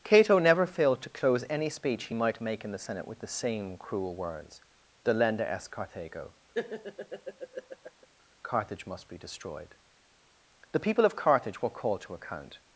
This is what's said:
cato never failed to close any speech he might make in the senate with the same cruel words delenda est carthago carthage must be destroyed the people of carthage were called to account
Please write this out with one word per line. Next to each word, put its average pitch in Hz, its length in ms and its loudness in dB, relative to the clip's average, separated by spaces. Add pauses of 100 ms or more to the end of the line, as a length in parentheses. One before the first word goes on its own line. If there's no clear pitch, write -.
cato 214 360 8
never 165 260 6
failed 143 380 2
to - 60 -12
close 127 400 2
any 151 200 -2
speech 123 360 -4
he 123 100 -6
might 113 280 0
make 110 240 -4
in 104 60 -6
the 98 80 -6
senate 98 280 -8
with 110 120 -12
the 107 80 -10
same 104 500 -4
cruel 95 380 -4
words 85 460 -8 (460)
delenda 113 440 2
est 92 220 -8
carthago 85 600 -10 (2000)
carthage 104 460 -4
must 92 200 -12
be 87 100 -14
destroyed - 580 -12 (960)
the 165 80 0
people 220 260 2
of 196 100 4
carthage 131 460 2
were 117 80 0
called 104 320 -2
to 90 140 -12
account 76 420 -14 (180)